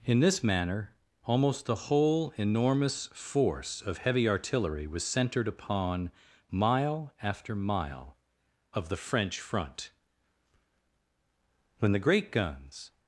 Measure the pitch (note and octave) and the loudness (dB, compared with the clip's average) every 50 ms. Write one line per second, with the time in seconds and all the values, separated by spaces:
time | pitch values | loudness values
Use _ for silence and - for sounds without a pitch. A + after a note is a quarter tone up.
0 | - - A#2+ A#2+ D3 F#3+ F#3 - - A2 F#2+ F2+ F2 F2 F#2+ G#2+ G#2 - _ _ | 2 2 4 4 4 4 2 2 2 2 2 2 2 0 -2 -4 -6 -8 _ _
1 | _ _ _ _ _ - A#2 C3 C#3 C#3+ B2+ - - - A2+ G2 - - D3 C#3+ | _ _ _ _ _ 0 2 4 4 2 2 0 -2 -4 -4 -4 0 2 2 4
2 | D3+ D#3 D#3 E3 D#3+ C#3+ - - G#2 G#2 G#2 A2+ A#2+ B2+ C3+ C#3 C#3 C#3 - - | 4 4 2 0 -2 -4 -4 -2 0 2 2 4 4 4 4 2 2 0 -2 -4
3 | - - - - - - - C#3+ B2+ G2 D2+ C2+ C2 - - - - G2+ F2+ - | -10 -12 -14 -16 -16 -2 2 2 2 2 2 -2 -8 -10 -12 -8 -6 -6 -6 0
4 | - B2+ B2+ B2+ A#2 A2 G2+ F#2+ - - - B2+ G#2 D#2+ D#2 D2+ D2+ D2+ D#2 E2+ | 0 2 2 4 4 4 2 0 0 -2 0 0 0 0 -2 -4 -6 -6 -6 -6
5 | - - - C3 B2+ B2 - B2+ A2+ G#2+ - - - - G#2 G2 F#2 F2+ F2+ F2+ | -6 -2 0 0 0 2 0 -2 -2 -2 -4 -6 -4 -2 0 0 0 0 -2 -2
6 | F2+ F2 _ - - - - _ _ _ - F#2 G#2 A2+ B2+ C3 C#3+ D3 D3+ D#3 | -4 -6 _ -14 -20 -20 -20 _ _ _ 0 2 4 4 4 2 0 0 -2 -4
7 | D#3 C3+ _ _ - G#2 G2+ - - - A2 G2+ G2 G2+ G2+ F#2+ D#2 D2 C#2 C2 | -8 -12 _ _ -4 -4 -4 -4 -8 -8 -6 -4 -2 0 0 0 -2 -4 -8 -12
8 | B1+ C2 - _ _ _ _ _ _ _ _ _ _ _ - G#2+ F2 D#2+ F#2+ - | -14 -18 -20 _ _ _ _ _ _ _ _ _ _ _ -6 -6 -4 -4 -6 -8
9 | - - - A#2+ G2+ F#2 - - - - - G2+ E2 C#2 - - - - _ _ | -4 -2 0 0 0 -2 -4 -10 -8 -4 -4 -4 -4 -4 -8 -14 -16 -16 _ _
10 | _ _ _ _ _ _ _ _ _ _ _ _ _ _ _ _ _ _ _ _ | _ _ _ _ _ _ _ _ _ _ _ _ _ _ _ _ _ _ _ _
11 | _ _ _ _ _ _ _ _ _ _ _ _ _ _ _ _ A#2 G2+ G2+ G2+ | _ _ _ _ _ _ _ _ _ _ _ _ _ _ _ _ 2 2 2 4
12 | G2 D3 F#3 G#3+ - - - A#2 G2 E2 C#2+ C2+ C2+ C2+ - - - - _ _ | 4 2 2 2 0 0 -2 0 0 0 -4 -10 -16 -18 -18 -18 -18 -18 _ _
13 | _ | _